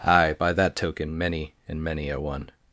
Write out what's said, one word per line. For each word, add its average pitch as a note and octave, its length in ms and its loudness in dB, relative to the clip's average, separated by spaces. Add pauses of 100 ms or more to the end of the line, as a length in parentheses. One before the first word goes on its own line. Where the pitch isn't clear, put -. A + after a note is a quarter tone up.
Aye, E2+ 340 6
by F2 160 0
that F2+ 240 2
token, D#2+ 400 -4
many E2+ 380 -4 (120)
and D#2 160 -6
many D#2 260 -4
a C#2 120 -4
one. D2 300 -6 (220)